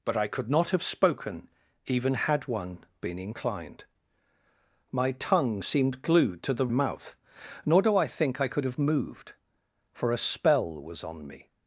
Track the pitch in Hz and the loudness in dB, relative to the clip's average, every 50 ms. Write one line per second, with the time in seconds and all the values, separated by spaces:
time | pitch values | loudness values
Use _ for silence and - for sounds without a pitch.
0 | _ 120 107 110 107 107 - - 113 110 139 160 170 - - 170 - - - _ | _ -2 0 0 -2 -2 -2 -6 -2 2 2 2 4 2 0 -2 -2 -4 0 _
1 | - 180 143 - - 110 98 - - _ _ _ _ _ _ _ _ - 127 127 | 2 2 2 0 -6 -8 -8 -10 -14 _ _ _ _ _ _ _ _ -2 -2 0
2 | 120 135 135 120 - - 151 139 - - 117 104 90 90 90 - - _ _ _ | 0 0 -2 0 0 0 0 0 0 -4 -4 -4 -4 -6 -10 -12 -16 _ _ _
3 | - 92 87 90 92 101 - - - 123 104 90 82 76 - - - _ _ _ | -8 -6 -6 -6 -6 -8 -8 -4 -4 -4 -4 -4 -8 -12 -14 -18 -20 _ _ _
4 | _ _ _ _ _ _ _ _ _ _ _ _ _ _ _ _ _ _ - 127 | _ _ _ _ _ _ _ _ _ _ _ _ _ _ _ _ _ _ -2 0
5 | 127 131 135 - - - 196 175 143 120 107 98 95 - - 143 131 135 131 - | 0 0 -2 -4 2 4 4 4 4 2 0 -2 -4 0 2 2 2 2 0 -2
6 | - - 165 170 147 104 90 87 - - 127 120 135 123 117 131 143 110 73 - | 0 4 6 6 6 4 0 -4 -4 -2 0 0 0 0 2 0 0 0 -2 -6
7 | - - - _ _ _ - - - - - - - 147 160 190 190 220 208 190 | -12 -20 -20 _ _ _ -20 -20 -18 -18 -18 -6 0 4 4 6 6 4 2 2
8 | 165 123 - - 156 135 123 - 139 127 - 151 131 131 127 - 143 147 156 143 | 0 0 0 0 0 0 2 0 -2 0 0 -2 -2 -2 -2 0 0 2 2 0
9 | 95 - - - - - - _ _ _ _ _ _ _ _ _ _ _ _ - | -2 -4 -10 -14 -18 -20 -20 _ _ _ _ _ _ _ _ _ _ _ _ -4
10 | - 117 120 120 - - - - - 165 151 131 98 85 80 76 71 80 85 80 | -2 0 0 0 -2 -4 -6 2 4 4 4 4 2 -2 -6 -10 -10 -10 -10 -10
11 | - 82 82 80 76 69 67 - - _ _ _ _ | -10 -10 -10 -10 -12 -12 -14 -16 -20 _ _ _ _